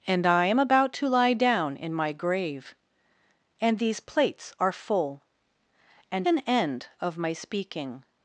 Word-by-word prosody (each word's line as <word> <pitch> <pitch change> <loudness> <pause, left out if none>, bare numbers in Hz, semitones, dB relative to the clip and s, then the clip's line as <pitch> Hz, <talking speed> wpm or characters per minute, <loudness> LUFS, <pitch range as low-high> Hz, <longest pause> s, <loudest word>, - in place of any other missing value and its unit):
And 185 -1 +1
I 175 0 +5
am 215 +5 +3
about 265 -1 +4
to 280 - -2
lie 250 -1 +4
down 220 - +2
in 165 +2 -7
my 155 -1 -1
grave; 165 -3 -4 0.9
and 225 0 +3
these 220 -1 -1
plates 300 -3 -1
are 185 +1 +3
full. 170 -9 -3 0.9
And 190 - -2
an 335 -3 +4
end 235 - -1
of 175 -2 -4
my 165 -1 -2
speaking. 160 - -8
185 Hz, 155 wpm, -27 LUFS, 160-245 Hz, 0.9 s, I